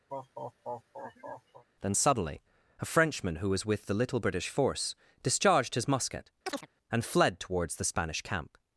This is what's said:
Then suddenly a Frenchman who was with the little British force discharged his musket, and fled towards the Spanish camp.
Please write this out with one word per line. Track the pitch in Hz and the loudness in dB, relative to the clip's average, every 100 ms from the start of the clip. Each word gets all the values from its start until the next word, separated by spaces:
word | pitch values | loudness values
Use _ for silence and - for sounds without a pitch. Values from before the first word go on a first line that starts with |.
| _ 139 127 - 127 _ 123 120 _ - 123 - 123 - _ - _ _ | _ -14 -12 -12 -12 _ -10 -10 _ -14 -14 -14 -16 -16 _ -20 _ _
Then | 98 | -2
suddenly | 101 147 127 80 71 _ _ _ _ | 2 4 4 0 -6 _ _ _ _
a | |
Frenchman | - - 160 - 92 80 | 2 4 4 2 -4 -2
who | 101 | 0
was | 95 | 0
with | 104 104 | 0 -2
the | - | 0
little | 101 127 127 | 0 0 0
British | 98 90 - | 0 -2 -4
force | - 123 78 - - _ _ | 0 0 0 -6 -8 _ _
discharged | 135 - 202 165 120 127 | -2 4 6 4 2 -2
his | 110 | 0
musket, | 131 - 69 - _ - 277 - _ _ | -2 -2 -8 -12 _ -8 -8 -10 _ _
and | 117 | -2
fled | - 170 151 92 | 0 4 4 2
towards | - 90 85 - | -4 -2 -2 -2
the | |
Spanish | 95 - 82 - | -2 -2 -2 -4
camp. | - 95 65 _ _ | -4 -6 -6 _ _